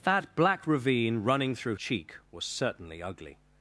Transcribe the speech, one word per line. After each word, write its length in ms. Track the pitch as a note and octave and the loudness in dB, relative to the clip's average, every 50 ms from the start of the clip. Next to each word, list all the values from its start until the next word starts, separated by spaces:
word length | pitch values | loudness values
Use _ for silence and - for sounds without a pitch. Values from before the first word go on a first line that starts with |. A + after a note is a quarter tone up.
| - | 2
That 320 | F#3 F#3+ G3 F3+ - _ | 2 0 0 -2 -4 _
black 300 | - E3 F#3+ F#3+ F3+ - | 2 4 4 4 2 2
ravine 580 | D#3 D#3 C#3 A#2+ C3+ B2+ A#2+ A#2 A2+ A#2 A2+ G2+ | 2 2 4 4 2 4 4 4 2 2 2 2
running 300 | A#2+ C3+ C#3 C3+ C3 B2 | 2 2 2 2 -2 -2
through 220 | - - B2 G#2 | -4 -4 -4 -4
cheek 400 | - - - B2+ F#2 D#2 - - - _ _ | -4 -4 -4 -4 -4 -6 -10 -20 -20 _ _
was 140 | - E2+ - | -12 -10 -10
certainly 560 | - - - C3+ A#2 - - F2+ E2 D#2+ E2 | -8 -4 -2 -2 -2 -2 -6 -12 -12 -10 -10
ugly. 340 | F2 F#2+ F#2 - D#2+ D2 C#2+ _ _ _ _ _ | -8 -10 -10 -10 -14 -16 -16 _ _ _ _ _